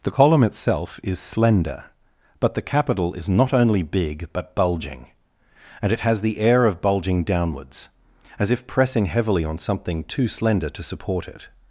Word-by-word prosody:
The -, -, -2 dB
column 145 Hz, +1 st, +6 dB
itself 110 Hz, -, -1 dB
is 90 Hz, -2 st, -2 dB
slender 110 Hz, -8 st, +2 dB, 0.6 s
but -, -, +1 dB
the -, -, -2 dB
capital 125 Hz, -, -1 dB
is 90 Hz, +3 st, -7 dB
not 130 Hz, +9 st, +3 dB
only 115 Hz, -7 st, +4 dB
big 80 Hz, -1 st, -4 dB
but 90 Hz, 0 st, -7 dB
bulging; 75 Hz, -8 st, -2 dB, 0.7 s
and 100 Hz, +1 st, +1 dB
it 115 Hz, -, -2 dB
has 115 Hz, -2 st, +2 dB
the 110 Hz, +1 st, -2 dB
air 120 Hz, +3 st, +5 dB
of 95 Hz, -6 st, 0 dB
bulging 95 Hz, -3 st, +1 dB
downwards, 80 Hz, -8 st, -3 dB, 0.5 s
as 100 Hz, -, +2 dB
if 125 Hz, 0 st, -1 dB
pressing 130 Hz, -5 st, +2 dB
heavily 105 Hz, -5 st, 0 dB
on 80 Hz, +1 st, -6 dB
something 90 Hz, -5 st, -3 dB
too 130 Hz, -, -1 dB
slender 105 Hz, -8 st, 0 dB
to -, -, -10 dB
support 90 Hz, -2 st, -4 dB
it. -, -, -16 dB
100 Hz, 170 wpm, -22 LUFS, 85-115 Hz, 0.7 s, column